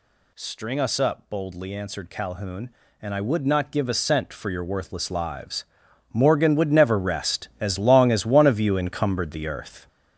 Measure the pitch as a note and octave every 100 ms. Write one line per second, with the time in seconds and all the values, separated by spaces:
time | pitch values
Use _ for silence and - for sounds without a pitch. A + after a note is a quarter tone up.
0 | _ _ _ - - - A2 C#3 B2+ -
1 | B2+ - _ G#2 F#2+ F2+ F#2+ G2+ G2+ -
2 | F2 - F#2+ F2 G2 F#2 B2 _ _ _
3 | G#2 G2+ G#2 D#3+ C#3 D3 C#3+ D3 B2+ A#2
4 | - C#3+ F#2 - G#2 F2 F2 G2 F2 F2+
5 | - F2 E2 C#2 - - - _ _ _
6 | _ A2 C#3 D#3 D#3 D3 D#3+ D3+ C3+ G#2
7 | F#2 D#2+ - - - _ G#2 F#2 G#2+ C3
8 | B2+ A2 A2+ C#3 D3+ G#2+ G#2+ F#2+ F2+ -
9 | G#2 F#2 E2+ D#2+ D#2 C2+ - - - _
10 | _